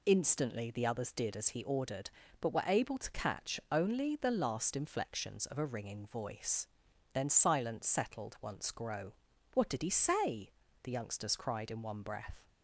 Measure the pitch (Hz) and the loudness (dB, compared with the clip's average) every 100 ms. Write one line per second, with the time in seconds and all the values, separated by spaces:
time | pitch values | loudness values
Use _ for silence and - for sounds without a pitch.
0 | - 196 160 - 127 117 117 120 117 120 | 8 6 6 2 0 0 -4 2 2 2
1 | 123 - 113 107 - 123 104 135 131 98 | -2 0 -2 0 -2 -2 0 0 0 -6
2 | - - - - 160 156 - 202 254 269 | -8 -14 -20 -2 2 2 4 4 4 -4
3 | - - 147 92 - - - 151 185 247 | -4 0 0 0 -4 -8 2 2 4 2
4 | 294 294 254 233 127 110 - 139 151 - | 0 0 0 2 0 0 -2 -2 -2 -4
5 | - - 101 101 - 131 151 117 101 104 | -4 -4 -6 -6 -4 -2 -2 -4 -6 -10
6 | 101 117 104 107 - - - _ _ _ | -6 -6 -6 -6 -2 -2 -4 _ _ _
7 | _ 131 139 - 180 147 117 110 - - | _ 0 2 2 4 4 0 -4 -2 -2
8 | 123 - 107 - 110 95 - - 117 104 | -2 -6 -10 -10 -10 -6 -8 -6 -6 -6
9 | 95 - _ _ _ 254 233 135 160 - | -8 -14 _ _ _ 0 0 0 0 2
10 | - 392 392 113 95 _ _ _ - 120 | 2 2 2 -2 -8 _ _ _ -4 -4
11 | 107 - 107 - - 110 113 113 110 104 | -4 -6 -2 -2 0 -2 -2 -6 -4 -6
12 | 104 104 - - - _ | -4 -6 -6 -12 -14 _